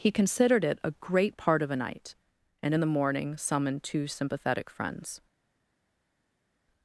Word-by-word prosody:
He 220 - +5
considered 225 +4 +4
it 150 - 0
a 155 - -3
great 185 +3 +1
part 160 -2 +3
of 150 - -1
a 140 - -2
night, 130 -3 -6 0.5
and 145 +1 0
in 160 - +3
the 155 -1 +1
morning 140 +1 0
summoned 140 -2 -1
two 150 -2 -3
sympathetic 140 -3 -3
friends. - - -7
150 Hz, 150 wpm, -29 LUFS, 140-185 Hz, 0.5 s, He